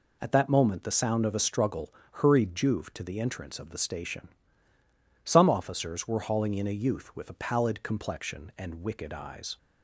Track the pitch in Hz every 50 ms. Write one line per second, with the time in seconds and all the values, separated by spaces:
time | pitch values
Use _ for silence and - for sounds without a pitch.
0 | _ _ _ _ - - - 135 139 - 143 139 131 107 95 90 - 107 - -
1 | 127 113 113 113 110 107 101 107 - - - - 107 104 - 80 76 - _ -
2 | - _ - - - 143 143 135 110 92 87 - - 139 120 82 - - _ -
3 | 95 87 92 107 113 127 - - 76 69 - - 80 80 80 - - - 98 85
4 | 85 - - - - - _ _ _ _ _ _ _ _ _ _ _ _ _ _
5 | _ _ _ _ _ - - 160 185 180 120 92 - - 90 - - 85 82 87
6 | - - 113 107 - - 110 107 110 107 101 98 101 101 101 104 113 135 123 143
7 | - - _ - - - - _ - - 120 120 120 117 107 - - - 113 101
8 | - - 87 - - - - 73 76 - _ - 95 87 82 82 87 110 107 -
9 | 82 73 - 73 71 69 - - - - - _ _ _ _ _